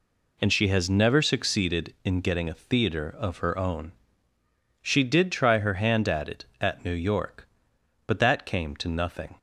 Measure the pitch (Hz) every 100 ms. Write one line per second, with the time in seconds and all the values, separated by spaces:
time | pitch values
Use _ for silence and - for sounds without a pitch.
0 | _ _ _ _ 101 - 101 98 87 98
1 | 110 143 147 123 - 110 90 85 80 _
2 | 101 90 90 87 82 80 _ 123 107 80
3 | 78 87 98 - 85 90 92 78 80 _
4 | _ _ _ _ _ _ _ _ - 147
5 | 127 151 185 - 123 110 104 92 110 113
6 | 104 76 73 - - _ 98 - 87 87
7 | 90 101 - - - _ _ _ _ _
8 | - 95 117 143 - 92 78 73 87 82
9 | 87 - 82 -